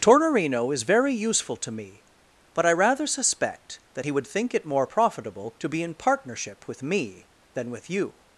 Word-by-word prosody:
Tornorino 195 - +5
is 140 - 0
very 245 - +4
useful 225 -2 0
to - - -6
me, 105 -2 -13 0.5
but 165 - +2
I 170 - +7
rather 250 - +3
suspect 275 -3 0
that - - -7
he 145 - -2
would 140 0 -2
think 225 +5 -3
it - - 0
more 140 -3 0
profitable 115 - -1
to 165 - -3
be 160 +2 -3
in 165 -1 -7
partnership 270 - -2
with - - -11
me 105 - -3 0.3
than 125 -2 -6
with 120 -3 -12
you." 190 +3 -3
170 Hz, 185 wpm, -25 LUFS, -, 0.5 s, I